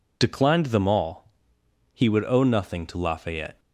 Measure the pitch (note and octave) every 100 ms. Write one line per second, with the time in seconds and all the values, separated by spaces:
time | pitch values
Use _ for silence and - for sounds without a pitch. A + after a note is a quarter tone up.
0 | _ _ A#2 - C3+ E3+ C#3 A2 G2 G#2
1 | E2 - _ _ _ _ _ _ _ _
2 | A2+ G#2+ - B2+ C3+ A2 F#2 F2 E2 F2+
3 | E2+ D#2+ - D#2+ D2+ - _